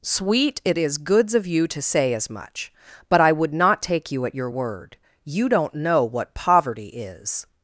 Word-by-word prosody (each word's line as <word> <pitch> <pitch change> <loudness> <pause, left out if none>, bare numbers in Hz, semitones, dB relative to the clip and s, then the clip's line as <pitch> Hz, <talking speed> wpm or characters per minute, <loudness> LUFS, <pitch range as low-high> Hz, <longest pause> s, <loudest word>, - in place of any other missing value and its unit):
'Sweet! 235 +9 +1
it 175 -3 +1
is 150 -3 0
goods 210 +9 +2
of 230 -4 +2
you 165 -2 0
to 155 -2 -8
say 130 -2 +1
as 110 -2 -4
much, 110 -4 -11 0.3
but 175 -1 +5
I 160 -1 +7
would 160 -1 -1
not 175 +3 +3
take 170 -4 -3
you 130 -2 -3
at - - -6
your 130 -2 -6
word. 120 -7 -8 0.3
You 205 - -2
don't 160 - +1
know 165 0 +1
what 120 +1 -6
poverty 125 -13 +2
is.' 100 -7 -8
155 Hz, 195 wpm, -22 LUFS, 125-180 Hz, 0.3 s, I